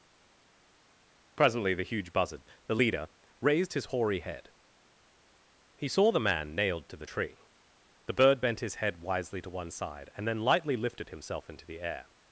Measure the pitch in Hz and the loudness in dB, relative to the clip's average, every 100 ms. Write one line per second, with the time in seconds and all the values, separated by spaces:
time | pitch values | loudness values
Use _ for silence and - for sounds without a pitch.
0 | _ _ _ _ _ _ _ _ _ _ | _ _ _ _ _ _ _ _ _ _
1 | _ _ _ - 139 117 98 90 90 110 | _ _ _ 2 2 4 0 0 -2 -4
2 | 87 95 87 73 - - - 113 120 80 | 0 0 0 -2 -16 -18 -2 2 2 2
3 | 78 _ _ _ 139 156 185 143 - 127 | -6 _ _ _ 2 2 0 -4 -2 0
4 | 110 95 87 69 - _ _ _ _ _ | 2 0 -4 -10 -14 _ _ _ _ _
5 | _ _ _ _ _ _ _ _ 143 - | _ _ _ _ _ _ _ _ -2 4
6 | 214 185 104 82 76 80 101 85 78 82 | 6 6 2 2 0 0 2 0 -4 -14
7 | 78 - 82 - - _ _ _ _ _ | -8 -4 -4 -6 -20 _ _ _ _ _
8 | - 110 135 135 120 110 110 - 107 87 | -6 4 6 6 0 -2 -6 -2 -2 -2
9 | 85 92 85 95 90 90 85 - 85 73 | -2 -2 -2 -8 -6 -8 -8 -6 -8 -8
10 | 71 - 107 110 113 165 151 120 117 - | -12 -4 -2 0 2 2 2 -2 -2 -6
11 | - 82 - 82 - 78 - 82 87 73 | -12 -12 -8 -8 -8 -16 -12 -8 -6 -6
12 | - _ _ | -12 _ _